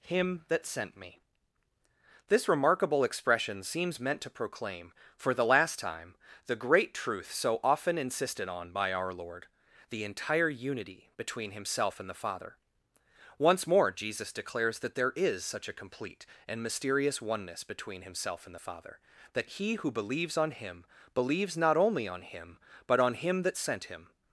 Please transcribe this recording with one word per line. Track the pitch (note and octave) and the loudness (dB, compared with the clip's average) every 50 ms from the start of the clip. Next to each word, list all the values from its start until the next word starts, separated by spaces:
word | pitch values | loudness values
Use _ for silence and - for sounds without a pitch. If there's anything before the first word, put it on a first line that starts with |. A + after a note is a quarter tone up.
“Him | _ - F3 F#3 F3+ F#3 F3+ E3+ D#3+ | _ -2 0 0 2 0 -2 -6 -2
that | _ E3 - - | _ -2 -2 -2
sent | - - C3+ G#2+ F2 - | -4 -6 -6 -6 -6 -10
me." | G2 F#2+ F2 - _ _ _ _ _ _ _ _ _ _ _ _ _ _ _ _ _ _ _ - - _ | -16 -18 -18 -18 _ _ _ _ _ _ _ _ _ _ _ _ _ _ _ _ _ _ _ -20 -20 _
This | _ G3+ A#3+ - - | _ 4 6 6 4
remarkable | F3 C#3+ C3+ D3+ F3+ F3+ G3 D3+ D3+ C#3 B2+ | 4 6 8 6 6 6 4 2 4 4 4
expression | A2+ - - - B2+ A#2 A2+ - - G#2 G2 | 2 0 0 4 4 4 4 4 -4 -6 -6
seems | F#2+ - - E3 F3 F3+ E3+ A#2 | -8 -6 -4 -2 -2 -2 -4 -2
meant | B2 C3+ D3+ - | -2 -2 -2 -2
to | - - | -6 -14
proclaim, | _ - A#2+ G#2 - - A#2 G2+ F#2 F2 E2+ - _ _ - - _ | _ -6 -6 -6 -6 -8 -8 -8 -8 -8 -12 -16 _ _ -20 -20 _
for | _ - C3+ B2 | _ 0 0 2
the | B2 A#2+ | 4 6
last | A2+ B2+ C#3+ D#3+ D#3 - - | 8 8 8 8 4 0 -6
time, | - F#2 D#2+ D#2+ E2 F2 - _ _ - - - _ | -6 -6 -6 -6 -12 -16 -20 _ _ -20 -20 -18 _
the | - B2 | -4 -4
great | A2 B2 B2 D#3 F#3+ A3+ - - | -4 4 6 6 6 6 2 -6
truth | - - C3 A2 F#2 - - | -6 -4 -4 -4 -4 -6 -8
so | - - - B2 A2+ A2+ - | -8 -2 0 0 0 2 2
often | C3 C#3+ D3+ - F3+ E3+ | 2 2 2 2 -2 -2
insisted | E3+ C3+ B2+ - - C#3 B2 - - G2 F#2 | -2 -4 -4 -4 -4 -4 -4 -4 -6 -6 -6
on | F2+ F2+ F2 F2 | -6 -8 -10 -6
by | F2 G2 G2 F#2+ F#2 | -4 -2 -2 0 0
our | F#2 F#2 F#2 F2+ | -2 -2 -4 -4
Lord, | F2 F2 E2+ F2 F2+ - _ _ _ _ _ _ - - _ | -6 -10 -10 -12 -14 -16 _ _ _ _ _ _ -20 -14 _
the | - G#2+ G#2+ | -8 -8 -8
entire | G#2 G2 - - - D#3 E3 E3+ D#3+ | -8 -8 -8 -2 0 0 2 2 0
unity | C#3+ A2+ A#2+ C#3 C#3 A#2+ G2 F#2+ F#2 F2+ _ _ _ | -2 -4 -4 -4 -4 -4 -6 -10 -14 -18 _ _ _
between | - A#2 - - B2 A2 G2+ | -10 -10 -8 -6 -8 -8 -8
Himself | G2+ G#2+ G2 - - - A2 G2 - - | -8 -8 -6 -4 0 0 0 0 0 -4
and | G2 F#2+ | -10 -10
the | F2+ | -10
Father. | - - G#2+ F#2+ F#2 F#2 - - _ _ _ _ _ _ _ _ _ _ _ _ _ - - - | -6 -4 -4 -4 -4 -10 -14 -16 _ _ _ _ _ _ _ _ _ _ _ _ _ -20 -20 -6
Once | _ C#3 E3 F#3 F#3 - | _ 6 6 6 6 4
more | E3 E3+ G3+ D#3 G2 | 6 6 6 6 6
Jesus | F#2+ - G#2+ G#2+ G#2+ - G#2+ - - | 2 -2 -8 -8 -6 -8 -10 -8 -8
declares | - - - - A#2+ A2+ A2+ A2+ - | -10 -10 -6 -2 0 0 0 0 -2
that | - A#2 _ | -8 -6 _
there | C3+ B2+ B2+ - | 0 0 0 0
is | D#3 F#3+ E3+ G#2 F2+ F2+ | 0 0 0 0 -2 -6
such | - - G#2 - | -6 -8 -6 -8
a | - - | -10 -10
complete | - G2+ F#2 - - A2+ F#2 - _ - - - - - | -10 -14 -14 -12 -12 -12 -12 -12 _ -20 -20 -20 -20 -10
and | - A2 A2+ A2+ | -8 -6 -4 -4
mysterious | A2+ - - - C3 C3+ C#3 C#3 C#3+ C#3 - | -4 -4 -2 0 2 2 2 2 0 -2 -2
oneness | A#2 G#2+ A2 G#2+ G2 F2 E2+ - - | -2 -4 -4 -4 -4 -10 -12 -12 -10
between | - G#2 - - G#2+ G2 F#2 | -10 -10 -10 -8 -10 -10 -10
Himself | F2 G2 F2+ - - G2+ F2 - - | -12 -10 -8 -6 -6 -6 -6 -6 -10
and | F#2+ | -16
the | F2 | -16
Father, | E2+ - F#2+ F2 E2 - - - - _ _ _ - - - | -12 -12 -12 -12 -12 -14 -18 -20 -20 _ _ _ -20 -20 -6
that | _ B2 A#2 | _ -6 -4
he | - - - G3 G#3+ A3+ | -4 -6 -4 -2 -2 -2
who | - - D3+ | -2 -2 -2
believes | A#2 A2+ G#2 G#2 C3 D#3+ E3+ D#3+ - | -2 -2 -2 -2 -2 -2 -2 -2 0
on | E3 D#3 D#3 | 0 0 0
Him | C3 - A#2 F#2+ F2 F2 F2 _ _ - - - _ | -2 -8 -12 -12 -12 -14 -18 _ _ -20 -20 -2 _
believes | B2+ B2+ B2+ D3+ F3+ G3+ F#3+ D#3+ | 0 2 2 2 0 0 -2 0
not | E3 E3 D#3+ D#3 | 2 4 6 6
only | D#3 F#3+ A3+ G#3+ D3 A2 | 6 6 4 4 0 -2
on | F#2+ F2+ F2+ | -4 -6 -8
Him, | F2 - - F2 E2+ E2+ E2+ _ _ - - - _ | -10 -12 -12 -12 -12 -12 -16 _ _ -20 -20 -20 _
but | - B2 B2 | 2 4 6
on | B2+ B2 A#2 | 6 4 2
Him | - D#3+ F3 F#3 F#3 | 0 0 0 0 2
that | F3 F#3 - | 0 0 -2
sent | - - - A#2+ F#2+ - | -2 -4 -4 -4 -6 -6
Him. | - F2+ E2 E2+ - _ _ _ _ | -12 -14 -14 -16 -20 _ _ _ _